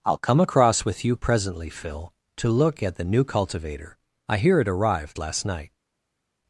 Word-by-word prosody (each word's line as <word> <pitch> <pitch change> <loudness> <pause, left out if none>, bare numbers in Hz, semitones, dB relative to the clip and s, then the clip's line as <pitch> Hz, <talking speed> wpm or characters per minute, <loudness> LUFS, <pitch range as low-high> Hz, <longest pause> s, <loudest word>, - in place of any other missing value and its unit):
"I'll - - 0
come 120 +6 +2
across 125 - +4
with 90 - -5
you 120 +1 +2
presently, 95 -9 -2
Phil, 85 0 -12 0.3
to 120 - -1
look 150 +7 +2
at 95 -5 -3
the - - -7
new 110 +10 +2
cultivator: 90 - -6 0.3
I 105 - 0
hear 180 - +4
it 130 - 0
arrived 95 -5 -2
last 80 +5 -4
night." 85 -7 -7
100 Hz, 175 wpm, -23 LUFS, 85-120 Hz, 0.3 s, across